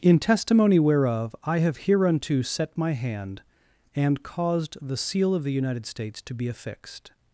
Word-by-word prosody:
In 175 -2 +8
testimony 215 0 +5
whereof 130 -7 +2
I 160 +2 0
have 165 -4 +1
hereunto 170 -6 +2
set 155 +5 -4
my 165 0 0
hand 105 -7 -7 0.5
and 145 -1 0
caused 170 -3 -3
the 135 -2 -6
seal 190 +8 0
of 175 -5 -2
the 140 - -3
United 130 -4 -3
States 110 -1 -9
to 130 - -11
be 120 0 -5
affixed. 120 - -12
145 Hz, 165 wpm, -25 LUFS, 125-170 Hz, 0.5 s, In